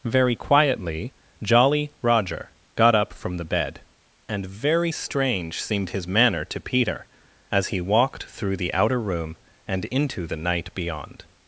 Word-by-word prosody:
Very 125 0 +3
quietly 120 - +2 0.3
Jolly 135 +7 +4
Roger 115 -5 +1 0.2
got 115 0 +6
up 105 -1 +1
from 90 0 -6
the 85 - -6
bed - - -2 0.5
and 100 -3 -4
very 155 - 0
strange 125 - -2
seemed 100 -4 -2
his 95 -3 -5
manner 115 +6 +4
to - - -7
Peter 125 -2 -1 0.5
as 100 -1 +2
he 95 - -2
walked 110 +9 +1
through 100 -3 -4
the 90 -1 -3
outer 110 +7 +2
room 85 -6 -4 0.3
and 95 -1 -2
into 130 - -2
the 80 - -5
night 85 +1 -3
beyond. 85 -4 -7
105 Hz, 150 wpm, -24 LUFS, 90-125 Hz, 0.5 s, got